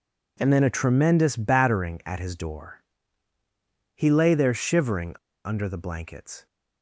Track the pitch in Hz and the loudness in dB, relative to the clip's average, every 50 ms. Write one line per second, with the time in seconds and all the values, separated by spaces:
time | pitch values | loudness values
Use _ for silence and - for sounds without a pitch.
0 | _ _ _ _ _ _ _ - 120 139 139 139 139 131 - - - 127 123 135 | _ _ _ _ _ _ _ -2 2 2 4 4 4 2 0 0 0 2 4 4
1 | 147 165 170 165 160 151 - 120 107 101 131 131 131 123 113 95 90 85 85 82 | 4 4 4 4 2 0 0 -4 -2 2 2 2 4 2 2 0 -2 -4 -8 -10
2 | - 80 90 87 92 90 87 82 82 80 76 73 - - - _ _ _ _ _ | -10 -10 -8 -8 -8 -8 -8 -8 -8 -8 -8 -10 -14 -18 -20 _ _ _ _ _
3 | _ _ _ _ _ _ _ _ _ _ _ _ _ _ _ _ _ _ _ _ | _ _ _ _ _ _ _ _ _ _ _ _ _ _ _ _ _ _ _ _
4 | 151 151 147 151 165 170 165 147 143 127 120 - - - 170 170 147 120 104 87 | 0 2 4 4 4 4 4 4 2 0 0 -2 -4 0 0 0 0 0 -2 -4
5 | 85 85 - - _ _ _ _ _ 98 107 104 101 98 95 87 85 90 85 82 | -4 -8 -12 -16 _ _ _ _ _ -6 -6 -4 -4 -6 -6 -8 -8 -8 -8 -8
6 | 82 - - - _ - - - _ _ _ _ _ _ _ _ | -10 -12 -14 -18 _ -18 -20 -20 _ _ _ _ _ _ _ _